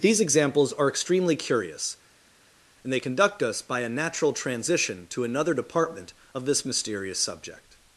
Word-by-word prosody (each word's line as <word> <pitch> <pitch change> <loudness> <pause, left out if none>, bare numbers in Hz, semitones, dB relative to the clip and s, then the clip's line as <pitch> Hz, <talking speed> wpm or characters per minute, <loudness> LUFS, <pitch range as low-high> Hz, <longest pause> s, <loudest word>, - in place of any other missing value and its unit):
These 215 +3 +6
examples 145 - +4
are 140 -2 +2
extremely 180 +3 +2
curious, - - -2 0.9
and 130 - -5
they 130 - +1
conduct 200 +12 +2
us - - -1
by 125 -2 -3
a 120 - -3
natural 155 +8 0
transition 125 - -1
to 125 - -4
another 150 +8 0
department 165 0 -3 0.2
of 130 -1 -8
this 145 0 +2
mysterious 105 -7 -2
subject. - - -4
140 Hz, 150 wpm, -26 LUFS, 125-165 Hz, 0.9 s, These